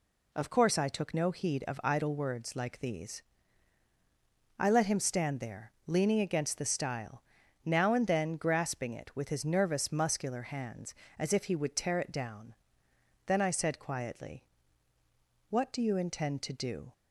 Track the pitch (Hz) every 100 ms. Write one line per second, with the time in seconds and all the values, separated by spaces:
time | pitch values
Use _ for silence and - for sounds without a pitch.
0 | _ _ _ 151 143 - 226 160 139 -
1 | 151 165 175 175 190 135 - 135 127 147
2 | 151 147 139 123 117 131 123 - 127 90
3 | 98 - _ _ _ _ _ _ _ _
4 | _ _ _ _ _ - 196 233 202 202
5 | - 190 156 135 117 101 113 _ - 175
6 | 202 220 190 160 151 - 147 - 139 120
7 | 104 - _ _ _ _ 165 160 196 247
8 | 226 160 156 160 165 165 170 - 123 110
9 | - - 143 143 151 180 190 143 - 156
10 | 156 - 139 123 120 139 123 98 - -
11 | - - 156 202 - 165 143 - 180 175
12 | - 151 120 104 113 - _ _ _ _
13 | _ _ - 196 190 170 165 - - 131
14 | 120 - - - _ _ _ _ _ _
15 | _ _ _ _ _ 220 269 - 226 190
16 | 175 - 151 139 - 135 127 85 95 _
17 | _